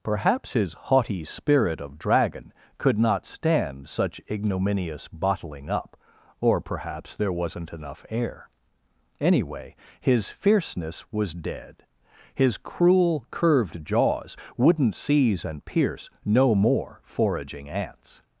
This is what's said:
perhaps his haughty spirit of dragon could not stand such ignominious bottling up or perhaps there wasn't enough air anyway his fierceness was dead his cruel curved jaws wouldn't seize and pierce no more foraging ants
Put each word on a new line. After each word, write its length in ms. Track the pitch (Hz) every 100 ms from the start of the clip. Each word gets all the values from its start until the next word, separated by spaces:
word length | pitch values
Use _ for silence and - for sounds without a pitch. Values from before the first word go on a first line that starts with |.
perhaps 500 | - 104 165 254 -
his 200 | 123 92
haughty 500 | - - 135 - 95
spirit 560 | 78 - - 143 98 80
of 200 | 71 76
dragon 540 | 104 117 107 69 76 _ _ _
could 200 | 139 107
not 300 | 113 98 -
stand 600 | - 160 160 78 67 69
such 340 | - 95 - -
ignominious 800 | 104 104 92 98 101 87 76 -
bottling 640 | 80 95 95 80 71 71
up 260 | 98 - - _ _ _ _
or 200 | 120 95
perhaps 560 | - 98 85 78 -
there 160 | - 104
wasn't 400 | 87 85 - 82
enough 340 | 82 76 71 -
air 400 | 113 117 - - _ _ _ _ _ _ _
anyway 560 | 147 165 76 71 65 - - _
his 300 | - 123 101
fierceness 760 | - 196 214 - - 80 - -
was 240 | 104 101
dead 480 | 82 85 69 60 - _ _ _ - -
his 240 | - 135 -
cruel 680 | - - 175 185 175 156 -
curved 560 | - 170 143 101 87
jaws 500 | 76 107 127 65 - - - -
wouldn't 380 | 135 160 123
seize 500 | - - 147 123 95
and 180 | 87 78
pierce 460 | - 170 120 69 - _
no 300 | 101 117 135
more 460 | 104 110 123 - -
foraging 680 | _ - 110 85 71 73 71
ants 520 | 92 95 - - - _ _